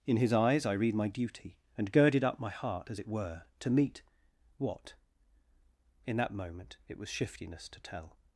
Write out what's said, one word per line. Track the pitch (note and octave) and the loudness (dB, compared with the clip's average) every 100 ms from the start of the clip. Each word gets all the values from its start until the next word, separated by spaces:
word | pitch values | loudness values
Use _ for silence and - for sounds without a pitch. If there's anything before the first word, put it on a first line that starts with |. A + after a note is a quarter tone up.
In | - A2+ | 2 2
his | A#2+ | 4
eyes | A2 A#2 D3 | 4 4 4
I | A#2 | 0
read | G2 A2+ | 0 2
my | G#2+ G#2 | 2 -2
duty, | G#2+ A#2+ - E2+ - _ - | -2 -6 -6 -18 -20 _ -6
and | G2+ | 4
girded | D3+ D3 C3+ | 6 8 6
up | B2+ - | 0 -2
my | A2+ | -8
heart, | - B2+ F2+ - | -6 -6 -6 -6
as | G2+ | -10
it | G#2+ | -6
were, | G#2+ F#2 D#2+ - _ | -4 -4 -8 -16 _
to | C3 | 2
meet, | C3 C#3 - _ _ _ _ _ _ | 4 4 -2 _ _ _ _ _ _
what? | C3+ - - - _ _ _ _ _ _ _ _ _ _ | -6 -6 -14 -20 _ _ _ _ _ _ _ _ _ _
In | - A#2 | -6 -4
that | A#2+ | -4
moment | G2+ F2+ F2 F#2+ - - | -6 -10 -10 -16 -20 -16
it | - | -12
was | G#2 | -10
shiftiness | - A#2+ - - E2 - | -6 -6 -8 -14 -14 -16
to | - | -18
tell. | - F2+ D#2+ _ _ | -12 -12 -14 _ _